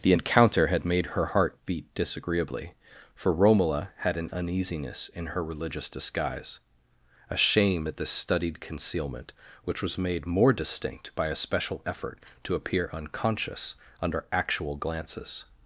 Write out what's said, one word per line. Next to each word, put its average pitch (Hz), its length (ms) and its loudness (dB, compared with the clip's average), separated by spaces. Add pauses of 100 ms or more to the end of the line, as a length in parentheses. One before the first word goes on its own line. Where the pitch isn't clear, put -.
The 92 120 6
encounter 90 560 6
had 85 180 0
made 87 220 2
her 85 200 -2
heart 92 400 2
beat 85 180 -4 (100)
disagreeably, 82 800 -4 (400)
for - 180 0
Romola 87 680 4
had 87 180 0
an 82 140 -4
uneasiness 87 840 -4
in 85 120 -6
her 87 160 -4
religious 78 460 -6
disguise, - 680 -4 (720)
a - 60 -2
shame 92 500 4
at 76 100 -6
this 78 140 -2
studied 85 500 0
concealment, 71 720 -4 (320)
which - 160 -4
was 92 180 -4
made 87 280 -2
more 101 260 6
distinct - 640 -4
by 80 120 0
a 76 80 -2
special - 520 -2
effort - 340 -8 (220)
to 92 120 -2
appear 87 380 -2
unconscious - 840 -2 (260)
under 82 300 -2
actual 78 460 -2
glances. - 720 -6 (180)